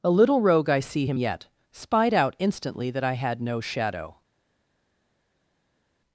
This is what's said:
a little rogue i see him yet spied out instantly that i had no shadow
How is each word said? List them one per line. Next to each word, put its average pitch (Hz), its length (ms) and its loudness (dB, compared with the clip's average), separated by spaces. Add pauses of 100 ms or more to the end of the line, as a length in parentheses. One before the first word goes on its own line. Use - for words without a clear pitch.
a 180 60 2
little 233 320 6
rogue 165 260 4
i 139 120 2
see 139 260 -4
him 131 180 -2
yet 113 300 -4 (260)
spied 226 440 0
out 139 240 2
instantly 139 500 -4
that 127 140 -4
i 127 100 -2
had 120 260 -4
no 120 200 -4
shadow 92 580 -6 (2000)